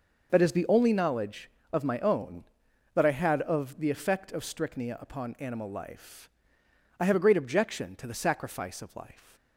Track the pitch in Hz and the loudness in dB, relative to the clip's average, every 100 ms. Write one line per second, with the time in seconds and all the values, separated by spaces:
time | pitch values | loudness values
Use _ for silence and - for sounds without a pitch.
0 | _ _ _ 180 170 175 - 220 240 202 | _ _ _ 4 4 2 4 4 4 2
1 | 170 120 104 - - _ _ 160 139 120 | 0 -2 -4 -8 -18 _ _ -2 0 0
2 | 208 147 82 87 - _ _ _ _ - | 0 0 -4 -14 -18 _ _ _ _ 2
3 | 147 135 170 151 - 156 135 135 151 139 | 2 4 2 2 2 -2 -2 -4 -2 -2
4 | - 190 - 156 - - 160 - 120 - | -2 -2 -4 -8 -8 -6 -6 -4 -6 -8
5 | - 143 120 - 135 117 104 98 - - | -10 -8 -8 -8 -8 -6 -6 -8 -10 -14
6 | - - - _ _ _ _ _ _ - | -20 -20 -20 _ _ _ _ _ _ -2
7 | 180 190 196 190 127 160 220 - 92 95 | 2 6 6 6 4 0 0 -4 -8 -8
8 | 120 110 175 151 135 - 90 - - - | -10 -2 -2 -2 -6 -8 -8 -10 -14 -14
9 | - - - _ _ | -16 -20 -20 _ _